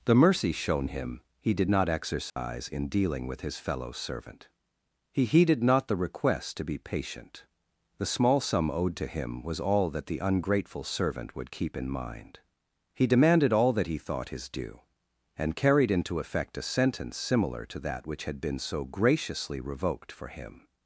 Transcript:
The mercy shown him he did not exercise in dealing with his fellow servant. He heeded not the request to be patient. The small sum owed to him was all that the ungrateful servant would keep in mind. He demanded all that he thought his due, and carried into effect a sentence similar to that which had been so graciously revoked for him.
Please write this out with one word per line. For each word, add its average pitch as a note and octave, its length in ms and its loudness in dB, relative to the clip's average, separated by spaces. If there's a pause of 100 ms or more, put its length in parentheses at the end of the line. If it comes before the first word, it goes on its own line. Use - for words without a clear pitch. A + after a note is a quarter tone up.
The A#2 100 8
mercy C#3+ 360 6
shown D2 360 0
him B1+ 340 -6 (180)
he A2 140 2
did F#2 160 2
not F#2+ 220 4
exercise B1+ 800 -4
in C#2+ 180 -4
dealing C#2+ 400 0
with B1+ 140 -8
his C#2+ 160 -6
fellow B1+ 340 -6
servant. - 560 -10 (640)
He C3 140 0
heeded D#3 360 6
not C3 280 4
the G2+ 80 2
request F2+ 600 -2
to E2 60 -4
be D2 140 -2
patient. - 680 -8 (540)
The G2 80 -4
small B2+ 340 4
sum D#2+ 320 0
owed E2+ 240 -2
to D2+ 120 -4
him B1 360 -6
was E2 160 -4
all F#2+ 300 2
that D2 160 -6
the D2+ 140 -4
ungrateful F#2+ 640 0
servant C2 520 -4
would C2 160 -8
keep D#2+ 240 -6
in C2 140 -4
mind. A#1 500 -8 (540)
He C3 140 2
demanded C#3+ 440 6
all A#2 220 4
that G#2 140 0
he D#2 100 -2
thought C2+ 320 -6
his B1 180 -8
due, A1+ 320 -8 (580)
and D#2 180 -2
carried C#3 360 4
into F2 280 0
effect - 380 -4
a C2+ 40 -6
sentence B2 560 -2
similar C2 480 0
to - 140 -10
that C#2 280 -6
which D2+ 200 -6
had C#2+ 140 -6
been C#2 200 -2
so D2 240 -4
graciously E2 760 0
revoked C#2 520 -4
for - 180 -14
him. - 380 -16 (200)